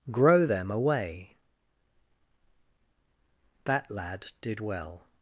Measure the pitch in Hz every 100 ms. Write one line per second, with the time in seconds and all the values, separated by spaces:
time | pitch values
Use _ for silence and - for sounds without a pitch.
0 | - 120 143 175 160 95 95 107 139 143
1 | 92 85 92 _ _ _ _ _ _ _
2 | _ _ _ _ _ _ _ _ _ _
3 | _ _ _ _ _ _ - 135 - 101
4 | 87 95 - _ 117 107 107 92 78 87
5 | _ _